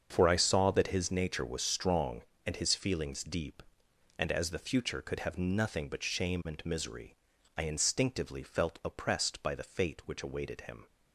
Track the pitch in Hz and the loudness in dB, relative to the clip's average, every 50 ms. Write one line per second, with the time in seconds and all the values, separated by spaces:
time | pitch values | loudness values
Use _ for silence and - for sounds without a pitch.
0 | _ _ - - 92 82 90 90 - - - 95 95 98 95 104 90 - 95 95 | _ _ 6 8 8 8 8 6 4 4 6 6 6 6 6 4 2 4 2 0
1 | 90 - 92 90 92 90 - - 65 58 64 64 - - - - - 95 90 82 | 0 0 0 0 0 0 -2 -4 -4 -4 -4 -4 -2 -2 -2 0 2 2 4 4
2 | 73 64 58 58 - _ _ _ _ - 90 - 90 - - - - 101 92 80 | 2 0 -4 -8 -12 _ _ _ _ -8 -4 -2 0 0 0 0 2 -2 0 0
3 | 76 71 67 - - 78 - 87 78 65 - - - - _ _ _ _ _ _ | -2 -4 -6 -8 -8 -4 -4 -4 -4 -4 -10 -14 -20 -20 _ _ _ _ _ _
4 | _ _ _ - 90 80 - - 85 82 82 78 - - - 127 - - - 67 | _ _ _ -4 -2 0 0 0 0 -2 -4 -6 -4 0 0 2 2 0 -6 -4
5 | - - - - - 82 - - 90 90 92 104 110 107 - 80 76 69 - - | -4 -4 -4 -2 -2 -4 -2 0 0 2 2 2 0 0 -2 -4 -4 -4 -6 -4
6 | - - - - 95 90 90 90 85 82 80 - - 85 82 78 78 - 57 60 | -4 -4 -2 0 0 0 0 -2 -2 -4 -8 -6 -4 -4 -2 -2 -4 -6 -8 -12
7 | 57 - _ _ _ _ _ _ _ _ _ - - - 78 76 - - - - | -12 -14 _ _ _ _ _ _ _ _ _ -4 -4 -2 0 0 0 0 2 2
8 | 135 127 - - 76 - 69 69 65 - - - 85 82 - - - 82 _ - | 0 2 2 -2 -4 -4 -6 -10 -10 -4 0 0 0 0 -2 -6 -10 -8 _ -4
9 | - - 101 - - - - - - - 76 - - - - - 95 82 65 - | -2 -2 0 0 0 -4 -4 -4 -4 -4 -2 -2 -6 -8 0 0 0 0 -2 -8
10 | - - 73 - - 69 65 71 71 - 58 - - - 58 57 - _ _ _ | -10 -10 -8 -8 -8 -6 -4 -4 -4 -4 -8 -12 -12 -14 -14 -16 -18 _ _ _
11 | _ _ | _ _